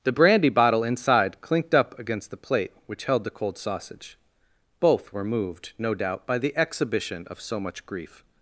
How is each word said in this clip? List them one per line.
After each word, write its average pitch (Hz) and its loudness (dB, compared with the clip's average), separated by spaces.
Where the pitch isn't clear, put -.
The 131 0
brandy 165 4
bottle 113 4
inside 117 2
clinked 165 0
up - 2
against 110 -8
the - -14
plate - -2
which - -12
held 120 0
the 107 -4
cold 101 -6
sausage. - -10
Both 151 2
were 101 -6
moved, 101 -4
no 110 -2
doubt, 95 -6
by 123 -2
the 135 -2
exhibition 110 -4
of - -14
so 110 -8
much 92 -8
grief. 87 -12